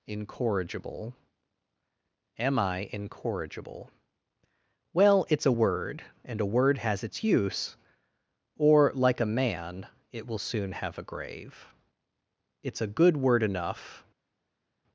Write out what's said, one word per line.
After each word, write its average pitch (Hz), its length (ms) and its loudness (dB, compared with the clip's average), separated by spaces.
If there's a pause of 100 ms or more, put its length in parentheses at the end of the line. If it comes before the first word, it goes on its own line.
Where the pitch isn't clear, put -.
Incorrigible? 104 1040 -4 (1300)
Am 131 180 0
I 95 340 -2
incorrigible? 101 960 -8 (1040)
Well, 196 360 6
it's 151 160 2
a 135 60 6
word; 110 540 0 (220)
and 110 160 -6
a 104 40 2
word 123 340 2
has 110 240 -2
its - 200 -8
use, 131 520 0 (840)
Or, 151 360 6
like 127 280 2
a 110 140 2
man, 92 520 -4 (240)
it 117 160 -10
will 113 120 -4
soon 98 340 -4
have 90 240 -6
a - 60 -10
grave. - 680 -12 (920)
It's - 200 -6
a 110 60 0
good 160 300 4
word 123 260 4
enough. 95 640 -4 (920)